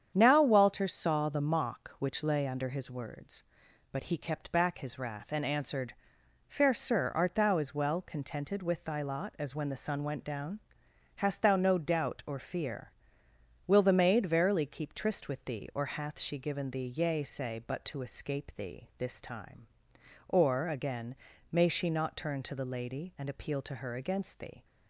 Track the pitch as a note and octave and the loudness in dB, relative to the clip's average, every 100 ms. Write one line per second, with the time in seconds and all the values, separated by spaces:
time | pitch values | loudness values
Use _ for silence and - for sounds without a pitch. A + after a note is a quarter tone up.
0 | _ F#3 A#3 D4+ C#4+ G#3 G3+ - F#3+ - | _ 6 8 8 8 8 8 4 -2 0
1 | E3+ D3+ D3+ D3 D3 E3 B2 - - - | 0 2 0 0 0 0 -2 -6 -16 -4
2 | C#3 - D3+ D3 C3+ B2+ B2+ C3+ C3 B2+ | -4 -2 0 0 0 -2 -4 -4 -6 -8
3 | A2+ - - - _ _ _ _ _ C3+ | -8 -12 -14 -14 _ _ _ _ _ -8
4 | - E3+ - D#3 - E3+ F3 - C3 - | -4 -4 -4 -8 -2 0 0 -2 -10 -6
5 | B2 G#2 - D3+ C#3 D3 C#3 C#3 B2 - | -6 -8 -6 -4 0 -2 -2 -4 -6 -12
6 | _ _ _ _ _ - C#4 A#3+ - A3 | _ _ _ _ _ 2 2 4 2 2
7 | B2+ - F3 - G#3+ F3+ C#3+ C#3+ C#3+ E3+ | 2 0 0 2 2 2 0 -2 -2 -2
8 | - D3+ C3+ C#3+ C#3+ G3 F3 E3 - D3+ | -4 -8 -6 -6 -6 -4 -2 -2 -4 -4
9 | C#3+ C#3 F#3 - C#3+ C#3+ C#3+ C3 - C#3+ | -4 -4 -6 -6 -6 -2 -4 -2 -4 -2
10 | D3 D3 - C#3+ D3 G#3 _ _ _ _ | -2 -4 -4 -6 -6 -8 _ _ _ _
11 | _ - G3+ - G#3+ F#3+ F#3+ F#3 D3 E3 | _ -2 0 4 4 6 4 2 2 0
12 | C#3 - - C#3 - F3+ C#3+ G#2+ - _ | 0 -4 -8 -8 -6 -4 -4 -6 -12 _
13 | _ _ _ _ _ _ - G3+ F#3+ F#3 | _ _ _ _ _ _ 4 6 8 6
14 | F3+ A3+ F#3+ E3 F#3 G3 C#3+ - D3 - | 6 4 4 2 4 2 0 -4 -8 -2
15 | - - - C3 - A2+ - - C#3 - | -2 -2 -4 -8 -6 -6 -6 -6 -4 -4
16 | D3 - - C#3+ D3 C#3+ C3+ C3 B2+ B2 | -6 -4 -6 -4 -4 -4 -4 -4 -4 0
17 | E3 D#3 C#3 - B2 A2+ - C3 - C#3 | 0 0 -2 -4 -4 -6 -6 -6 -4 -6
18 | B2+ - - C#3+ - - F#2+ C2 - _ | -2 -4 -2 -4 -6 -8 -8 -8 -18 _
19 | B2 - - A2+ - - A2+ _ _ - | -2 -2 -4 -10 -12 -18 -20 _ _ -20
20 | - - - F#3+ D3 B2+ E3+ C#3 C#3 B2 | -20 -20 0 4 4 4 -2 -2 -4 -4
21 | A#2 C3 - - _ E3+ F3 - F3 D#3+ | -8 -12 -18 -20 _ 4 4 4 2 0
22 | D#3 - D#3 C#3 C3 C3+ C3 B2 B2 C3+ | -2 -4 -4 -4 -6 -6 -4 -4 -4 -6
23 | F3+ - C#3 - - C#3 - B2+ B2 A#2+ | -10 -8 -8 -6 -4 -4 -4 -8 -6 -4
24 | C3+ G3 G3 - - - _ _ | -2 -2 -2 -6 -10 -14 _ _